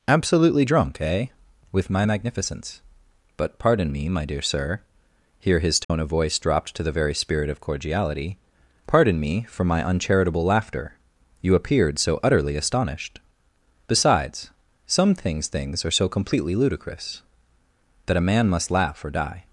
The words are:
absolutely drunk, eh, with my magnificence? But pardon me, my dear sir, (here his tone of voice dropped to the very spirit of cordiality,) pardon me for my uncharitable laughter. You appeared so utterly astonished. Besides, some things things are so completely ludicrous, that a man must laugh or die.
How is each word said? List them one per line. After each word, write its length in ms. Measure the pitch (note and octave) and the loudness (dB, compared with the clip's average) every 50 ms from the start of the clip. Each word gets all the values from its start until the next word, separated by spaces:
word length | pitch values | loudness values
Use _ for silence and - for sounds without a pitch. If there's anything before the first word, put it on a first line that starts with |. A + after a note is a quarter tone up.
| _ | _
absolutely 580 | - C#3 E3 - - F3 E3 E3 E3+ C#3+ C#3+ C#3 | 2 2 2 4 2 4 4 4 4 4 4 2
drunk, 340 | A#2+ D#3 D#3 F#2 C2+ - - | 4 2 2 2 0 -4 -4
eh, 260 | - D#2 F2 G2 B2 C3 _ _ _ _ _ _ _ _ | -2 -2 0 -2 -2 -4 _ _ _ _ _ _ _ _
with 180 | - F#2+ F2+ - | -2 -2 0 0
my 160 | F#2+ F#2+ | 0 0
magnificence? 800 | G#2 G#2+ G#2+ G#2 G#2 A#2+ - G2 F#2+ - - - - - - - _ - - _ _ _ _ _ _ _ _ | 0 0 -2 -2 -4 -6 -6 -6 -6 -6 -8 -12 -14 -16 -18 -18 _ -20 -20 _ _ _ _ _ _ _ _
But 220 | - D#2 D#2+ _ _ | -4 -4 -4 _ _
pardon 340 | - A#2 A#2+ G#2 F2 D2+ | 2 2 2 4 2 -2
me, 160 | C#2+ C#2+ D2 E2 | -2 -4 -4 -2
my 160 | F#2 E2 D2+ | -2 -2 -2
dear 180 | C#2 D2 C#2 | -4 -6 -4
sir, 380 | - - - C#2+ C#2 D2 F#2 G#2+ _ _ _ _ _ _ _ _ _ _ _ _ | -4 -4 -4 -4 -2 -4 -6 -6 _ _ _ _ _ _ _ _ _ _ _ _
(here 180 | - G2 F2+ E2 | 0 2 2 2
his 220 | D#2+ E2 D#2 - | 2 0 0 -2
tone 180 | - - E2+ D#2+ | -2 -2 -2 -2
of 100 | D#2+ C#2+ | 0 -2
voice 300 | D#2+ D#2+ D#2+ D#2 - - | 0 0 0 0 -2 -2
dropped 360 | - E2 D2+ D#2 - - - | 0 0 0 0 -2 -4 -8
to 80 | - | -4
the 100 | E2 D#2 | -4 -2
very 220 | D2 E2 D2+ D2 D2 | 0 0 0 0 -2
spirit 340 | - - - D#2+ D2+ D2 D2 | -4 -4 -2 -2 -2 -2 -4
of 120 | D2 - | -6 -6
cordiality,) 760 | - - D2 C#2+ C2+ D2+ D#2 G2 G2 D2+ D2 C2+ C#2 F2 G2 _ _ _ _ _ _ _ _ _ _ | -6 -6 -6 -6 -4 -4 -2 -2 -2 -2 -4 -4 -6 -8 -10 _ _ _ _ _ _ _ _ _ _
pardon 320 | - - D#3+ D#3 A2 F2+ D#2+ | 2 4 4 4 4 2 2
me 260 | D2+ D2 E2 G#2+ A#2 - | 0 -2 -2 -4 -6 -8
for 160 | - - F#2+ | -4 -2 0
my 180 | F2 E2+ E2 | 0 2 0
uncharitable 640 | - F2 F#2 F2 - - G2 F#2+ F#2 F2 D#2+ E2+ E2 | 0 0 -2 -2 0 2 2 2 2 2 0 0 2
laughter. 480 | F2+ G2+ A2 G#2+ - - C2 B1+ D#2 - _ _ _ _ _ _ _ _ _ | 2 2 0 0 -4 -10 -10 -10 -10 -16 _ _ _ _ _ _ _ _ _
You 160 | - F#2 F#2 | 2 4 4
appeared 420 | E2+ - - D3 C3 F#2 D2+ C#2+ - | 4 4 2 2 4 4 2 2 0
so 220 | - F2 D#2+ - | 0 0 0 0
utterly 320 | - C3 C#3 F2 C#2+ D2 C#2+ | 2 4 4 4 2 0 -2
astonished. 640 | D2 - - - B2+ B2+ C#2+ C#2 - - - _ - _ _ _ _ _ _ _ _ _ _ _ _ _ - | -4 -4 -2 -2 -2 -2 -2 -6 -8 -12 -16 _ -20 _ _ _ _ _ _ _ _ _ _ _ _ _ -2
Besides, 640 | A2+ - - D3+ A#2+ E2 C#2 C2+ - - - - _ _ _ _ _ _ _ | 0 2 4 4 4 4 2 -4 -10 -16 -18 -18 _ _ _ _ _ _ _
some 280 | - - - F#3 G3+ F#3+ | -2 0 2 4 2 2
things 340 | - - F2+ D#2 D2+ - - | 0 0 -2 -2 -2 -4 -4
things 360 | - D2+ C#2 C#2 D2+ - - | -6 -6 -4 -4 -6 -4 -4
are 60 | E2 | -2
so 160 | - - G2 | 0 0 0
completely 480 | F#2 - G#2 G2+ - - B2 C#2+ D#2+ F2+ | 0 0 -2 -2 0 -2 -2 -2 -2 0
ludicrous, 680 | A2 C#3 C3+ F2+ - - - - - - - - - _ _ _ _ _ _ _ _ _ _ _ _ _ _ _ _ _ | 0 0 0 -2 -4 -8 -12 -12 -12 -12 -14 -14 -16 _ _ _ _ _ _ _ _ _ _ _ _ _ _ _ _ _
that 100 | - F2+ | -2 0
a 120 | F2 F2 F#2 | 2 2 2
man 200 | G#2 A#2 A#2 G2+ | 2 4 4 2
must 220 | F2+ E2 - - | 2 0 0 0
laugh 340 | F2 F#2 F#2 D2 C#2+ - - | 0 0 0 0 -4 -10 -12
or 60 | D2+ | -6
die. 360 | C#2+ E2+ D2+ C#2+ - F2 - _ | -4 -4 -4 -6 -8 -14 -18 _